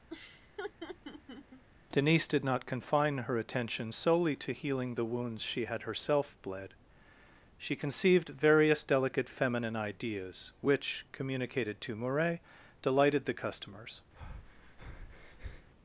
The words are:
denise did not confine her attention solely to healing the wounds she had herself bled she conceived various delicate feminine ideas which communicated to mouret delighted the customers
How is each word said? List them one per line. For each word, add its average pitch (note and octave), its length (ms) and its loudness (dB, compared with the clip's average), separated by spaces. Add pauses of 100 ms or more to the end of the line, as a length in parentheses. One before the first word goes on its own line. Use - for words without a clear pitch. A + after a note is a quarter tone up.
(1900)
denise D3+ 340 6
did C#3+ 160 2
not C3 220 0
confine C#3+ 540 0
her A#2+ 180 -2
attention A2+ 560 -2
solely E3 460 4
to - 160 -6
healing B2+ 420 -4
the A#2 100 0
wounds A#2 380 -4
she A#2+ 240 -2
had A2 160 -6
herself - 640 0
bled F#2+ 320 -10 (840)
she - 180 -6
conceived E3 540 4
various D3+ 540 6
delicate C3 440 2
feminine A#2+ 480 -2
ideas G#2 840 -4
which - 520 0
communicated B2+ 680 -4
to A2 140 -6
mouret D3 460 -2 (380)
delighted C#3+ 440 4
the B2 100 -2
customers G#2 720 -8 (1800)